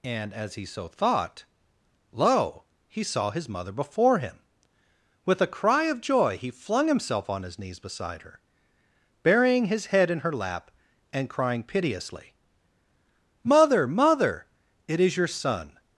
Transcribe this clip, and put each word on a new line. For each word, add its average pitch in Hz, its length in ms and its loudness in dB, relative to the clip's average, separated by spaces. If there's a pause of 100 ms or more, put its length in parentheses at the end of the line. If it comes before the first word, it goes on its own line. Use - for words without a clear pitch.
And 110 300 -6
as 107 220 -8
he 101 100 -10
so 90 220 -12
thought, 160 580 -2 (640)
lo! 175 540 0 (220)
he - 160 -8
saw 104 280 -2
his 156 160 -8
mother 92 240 -8
before 214 480 0
him. 117 200 -8 (880)
With 185 160 2
a 170 60 4
cry 240 360 0
of 302 180 -2
joy, 180 360 2
he 127 140 -8
flung 254 360 -2
himself 131 420 0
on 98 140 -4
his 90 160 -12
knees 92 200 -12
beside 87 440 -10
her, - 180 -20 (840)
burying 247 420 4
his 208 220 -2
head 190 220 4
in 165 120 -2
her 165 120 -2
lap, 92 380 -6 (420)
and 135 160 -2
crying 123 340 -2
piteously:" 123 760 -6 (1080)
Mother, 277 440 6
mother! 214 600 2 (400)
It 165 140 0
is 185 160 4
your 180 100 0
son 95 520 -6 (180)